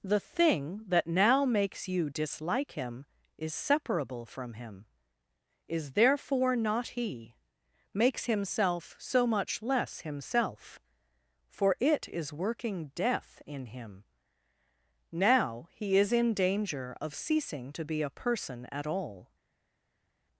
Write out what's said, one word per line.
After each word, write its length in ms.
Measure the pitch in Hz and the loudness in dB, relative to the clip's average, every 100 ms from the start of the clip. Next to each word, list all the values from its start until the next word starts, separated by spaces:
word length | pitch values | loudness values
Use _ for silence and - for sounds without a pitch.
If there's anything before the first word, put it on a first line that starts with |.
The 160 | 185 208 | 2 0
thing 640 | - - 339 165 143 202 220 | 0 4 4 4 0 -6 2
that 180 | 175 | 2
now 400 | 170 170 214 269 | 4 4 6 6
makes 420 | 277 220 202 - - | 4 2 0 -4 -2
you 220 | 180 151 | 0 0
dislike 640 | 143 151 - 160 226 285 | -2 -4 -4 -2 -2 -4
him 320 | - 127 120 143 _ _ - | -4 -6 -6 -14 _ _ -8
is 160 | 160 | -8
separable 720 | - - 302 - 180 131 123 | -6 0 0 2 -2 0 -6
from 300 | 117 - 123 | -8 -8 -8
him, 320 | 107 117 98 107 _ _ _ _ _ _ _ _ | -8 -10 -10 -16 _ _ _ _ _ _ _ _
is 240 | 165 147 | -4 -2
therefore 640 | 131 240 277 - 262 254 247 | 4 4 4 0 2 2 2
not 440 | 220 220 240 - | 2 0 -2 -4
he, 360 | 233 120 113 _ _ _ _ _ _ | -4 -4 -10 _ _ _ _ _ _
makes 300 | 196 240 - | 2 2 2
himself 720 | - 208 196 - 190 175 - - | -2 0 0 0 2 0 -6 -16
so 300 | - 254 240 | 0 2 4
much 340 | 214 - - | 2 0 -4
less 380 | 226 269 143 - | 0 0 -2 -6
himself, 760 | 156 147 - 240 185 107 - - _ _ _ _ _ _ _ | -6 -6 0 0 0 -4 -18 -20 _ _ _ _ _ _ _
for 260 | - 196 - | 2 2 4
it 260 | 277 - - | 2 2 0
is 240 | 170 151 | -6 -6
working 600 | 151 196 233 226 190 147 - | -4 -4 -2 -4 -4 -6 -2
death 460 | 214 202 - - - | 0 0 -4 -20 -10
in 200 | 143 123 | -8 -8
him. 400 | 123 113 95 - _ _ _ _ _ _ _ _ _ _ | -8 -10 -12 -20 _ _ _ _ _ _ _ _ _ _
Now 560 | 170 196 254 135 117 160 | 0 4 4 2 -4 -12
he 280 | _ 202 190 | _ 2 4
is 160 | 202 | 4
in 200 | 233 240 | 4 2
danger 640 | 202 185 202 208 139 127 - | 2 2 2 -2 -4 -6 -6
of 120 | 156 | -8
ceasing 600 | - - 311 - 143 127 | -6 0 0 0 -8 -8
to 100 | 147 | -8
be 180 | 151 156 | -4 -2
a 80 | 147 | -2
person 580 | - 240 233 - 120 123 | -2 -2 -2 -4 -10 -8
at 160 | 143 151 | -6 -4
all. 420 | 185 143 95 - _ _ _ _ _ _ _ _ _ _ | -4 -6 -10 -16 _ _ _ _ _ _ _ _ _ _